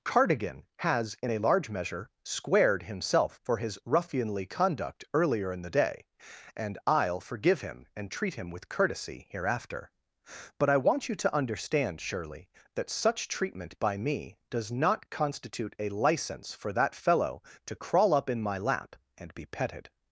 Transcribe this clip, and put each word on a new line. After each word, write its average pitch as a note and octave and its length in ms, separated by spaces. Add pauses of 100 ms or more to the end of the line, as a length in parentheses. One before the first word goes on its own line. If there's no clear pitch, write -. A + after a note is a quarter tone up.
Cardigan G#2+ 600 (120)
has A#2+ 440
in B2+ 100
a G#2+ 140
large E3 260
measure F2+ 400 (140)
squared C3+ 600
himself G2 600
for A#2 140
his G2+ 280
ruffianly A#2 640
conduct C3 540 (100)
earlier B2 380
in F2+ 100
the F2 100
day, - 360 (480)
and G#2 320
I'll G2+ 320
forgive B2+ 400
him C2 360
and G2+ 160
treat - 240
him F2+ 160
with - 160
courtesy - 640
hereafter; G2 580 (720)
but C#3 100
I C#3 80
want G3+ 300
you A3 80
to - 180
understand, A#2+ 640
Shirley, D2+ 480 (280)
that - 160
such - 360
treatment F#2 520
by G2+ 180
me A2 400 (120)
does A2 200
not D3 400
constitute C3 680
a G#2+ 100
license A#2 640
for - 200
that B2 200
fellow F2+ 480 (240)
to - 100
crawl F#3 380
up C#3 160
in A#2+ 100
my G2+ 200
lap A2+ 340 (240)
and F2 160
be E2+ 120
petted. - 440 (220)